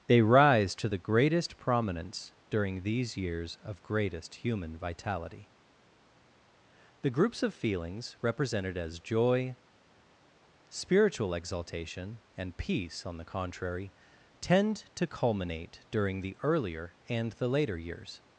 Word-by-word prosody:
They 120 -1 +9
rise 115 -4 +8
to 115 - -2
the 100 -2 -2
greatest 145 - +3
prominence 100 -9 -1 0.2
during 95 -4 -1
these 115 +3 -2
years 85 -3 -5
of 105 -6 -11
greatest 90 -8 -3
human 90 -9 -4
vitality. 90 +3 -7 1.5
The 140 - +2
groups 190 - +2
of 240 -7 +1
feelings 100 +1 -4
represented 115 -6 -1
as 85 -1 -6
joy, 125 +5 +2 1.1
spiritual 180 - +3
exaltation 85 +4 -7 0.2
and 90 -2 -7
peace, 85 -2 -4
on 85 -3 -9
the 85 - -11
contrary, 90 +1 -6 0.5
tend 200 +4 +3
to 175 - 0
culminate 95 - -3
during 100 -4 -1
the 95 +1 -8
earlier 90 - -1
and 115 -1 -2
the 125 +4 -2
later 140 - +1
years. 85 +1 -11
100 Hz, 120 wpm, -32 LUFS, 90-120 Hz, 1.5 s, They